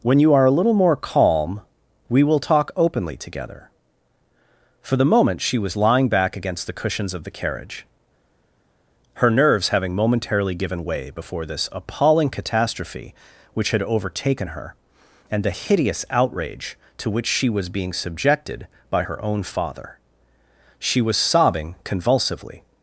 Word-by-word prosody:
When 130 +4 +5
you 150 0 +7
are 135 -2 +6
a 130 - +6
little 180 +11 +3
more 185 -6 +5
calm, 85 - +1 0.5
we 130 +4 +5
will 150 +1 +3
talk 150 0 +2
openly 165 - 0
together." - - -12 1.1
For 135 - -2
the 135 +3 +3
moment 235 0 +4
she 125 - 0
was 100 -4 -4
lying 120 +5 +4
back 95 -2 +1
against 90 -3 -6
the - - -8
cushions 95 -3 -4
of 90 -4 -9
the - - -10
carriage; - - -7 1.4
her 120 - +7
nerves 115 -7 +4
having 95 -1 -1
momentarily 105 -3 0
given 90 -1 -5
way 85 0 -6
before 85 -3 -8
this 80 -2 -3
appalling 155 -1 +2
catastrophe 115 -1 -4 0.4
which - - -1
had - - +1
overtaken 105 - -3
her - - -13 0.6
and 105 -2 -2
the - - -1
hideous - - 0
outrage - - -2 0.2
to - - -4
which 115 +2 -3
she 130 -3 +2
was 100 -4 -3
being 90 -1 -5
subjected 140 - -1 0.2
by - - 0
her - - -7
own 105 -1 -3
father. 95 - -7 0.8
She 125 - +1
was 110 -3 +1
sobbing 80 +1 +3
convulsively 115 +7 -1
110 Hz, 150 wpm, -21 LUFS, 95-135 Hz, 1.4 s, you